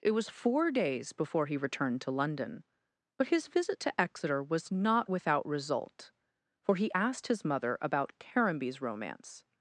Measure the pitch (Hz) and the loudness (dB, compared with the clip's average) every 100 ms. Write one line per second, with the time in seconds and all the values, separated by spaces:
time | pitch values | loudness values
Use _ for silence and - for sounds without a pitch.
0 | - 220 214 - 240 269 330 262 156 127 | 2 0 -2 -2 0 2 2 2 0 -2
1 | 143 - 151 170 143 143 139 - 135 123 | -6 -6 -2 0 0 0 -2 0 0 0
2 | 135 131 147 147 110 - - _ _ _ | -2 0 0 -2 -6 -8 -16 _ _ _
3 | _ _ 269 330 - 349 349 - - - | _ _ 2 2 2 -2 0 -2 -2 0
4 | 180 - 151 139 143 165 - 185 214 226 | 0 0 -2 -2 0 -2 0 0 4 2
5 | 226 185 - 147 - 147 143 131 - - | 2 0 2 2 2 -4 0 -2 -2 -16
6 | - _ _ _ _ _ - 185 214 185 | -20 _ _ _ _ _ 0 2 2 2
7 | 226 262 - 226 156 139 120 - 151 143 | 0 -2 -2 -2 0 0 0 -2 0 0
8 | 135 _ - 254 220 156 127 131 127 107 | -2 _ -2 2 2 0 -4 -4 -6 -6
9 | 95 - - - _ _ | -8 -10 -16 -20 _ _